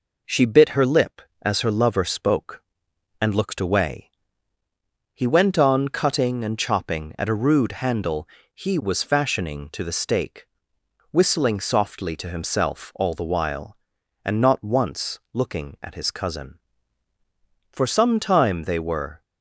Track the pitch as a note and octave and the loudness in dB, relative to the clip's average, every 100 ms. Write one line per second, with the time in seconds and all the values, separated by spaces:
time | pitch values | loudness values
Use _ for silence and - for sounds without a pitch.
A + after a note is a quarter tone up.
0 | _ _ - - A#2+ B2+ D#3 C#3 C3 D#3 | _ _ -6 0 6 8 6 4 4 4
1 | - - - _ G#2 G#2 A#2 G#2+ A#2 G2+ | 2 -4 -20 _ -2 0 0 2 2 2
2 | F2 - G#2 F#2 - - _ _ _ _ | -2 -2 0 0 -2 -20 _ _ _ _
3 | _ _ A2 G2+ G#2+ - F2+ G2+ D#2+ - | _ _ 0 0 -2 -4 0 0 0 -6
4 | _ _ _ _ _ _ _ _ _ _ | _ _ _ _ _ _ _ _ _ _
5 | _ _ B2 D#3 G3 F3 C3+ C3+ C#3 - | _ _ 2 4 4 4 4 4 0 -2
6 | D3 C#3+ B2 B2 A2 A2 - G#2 - D#2+ | -2 0 -2 -2 -4 -4 -2 -2 -2 -6
7 | D#2 - G2+ G#2+ C3 D3+ A2 - B2+ A#2 | -6 -6 -4 0 2 2 0 -4 -2 -2
8 | F2+ D#2 - - _ - G3 F3+ G2+ F2 | -2 -4 -8 -20 _ -10 -4 -2 -2 -4
9 | - D3 C#3 - E2+ D2 D2 - E2+ - | 0 0 0 -4 -4 -6 -10 -8 -4 -4
10 | - G#2+ D#2 - _ _ _ _ _ _ | 0 -2 -2 -10 _ _ _ _ _ _
11 | _ D#3 F#3 E3+ C3 G2+ - A2+ G#2 - | _ 2 2 2 0 0 0 0 0 -4
12 | F#2 D#2+ F2+ E2+ D#2+ G#2+ E2 C#2+ - - | -8 -6 -6 -6 -2 0 0 -2 -14 -4
13 | F#2 D#2+ E2 F2 D#2 C#2+ - - _ _ | -2 -2 -2 -2 -2 -4 -10 -20 _ _
14 | _ _ - G#2+ B2+ C3 G#2+ B2 A#2+ G#2+ | _ _ -4 2 4 2 0 0 0 -4
15 | - - _ A#2 B2+ E2+ C#2+ - - - | -8 -10 _ -6 -4 -6 -10 -12 -14 -8
16 | D2 - F#2 D#2 C2+ C#2+ _ _ _ _ | -8 -4 -6 -6 -12 -18 _ _ _ _
17 | _ _ _ _ _ _ _ - B2+ - | _ _ _ _ _ _ _ -4 0 2
18 | A#3+ A3+ - F3+ A#2+ F2 D#2+ E2+ E2 D#2 | 2 2 2 4 4 0 -2 -2 -2 -4
19 | C#2+ D2+ _ _ | -6 -12 _ _